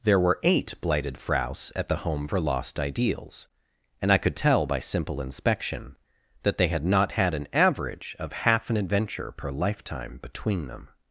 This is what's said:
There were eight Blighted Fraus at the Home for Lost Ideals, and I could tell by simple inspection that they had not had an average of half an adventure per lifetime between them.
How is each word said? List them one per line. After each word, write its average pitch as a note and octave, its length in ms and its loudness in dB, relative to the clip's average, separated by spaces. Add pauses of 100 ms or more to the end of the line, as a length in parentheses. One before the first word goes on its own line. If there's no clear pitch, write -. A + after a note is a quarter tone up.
There G2+ 160 6
were F2+ 220 4
eight F3 400 2
Blighted D2 360 0
Fraus C2+ 580 -2
at - 120 -2
the D#2 100 0
Home D2 300 -2
for F#2 140 -2
Lost C2+ 400 -2
Ideals, - 720 -2 (520)
and G2 120 4
I F#2+ 40 8
could F2 200 0
tell A#2+ 280 4
by C2+ 140 0
simple D2+ 420 -2
inspection - 760 -4 (460)
that - 140 2
they F2 120 4
had D#2 160 0
not G2 280 2
had F#2 220 0
an D2 200 -4
average C3+ 640 -2
of E2 140 -6
half - 360 0
an A2+ 80 2
adventure G2+ 540 0
per C#2 200 -6
lifetime C2+ 720 -4
between F2+ 460 -4
them. A1+ 220 -12 (220)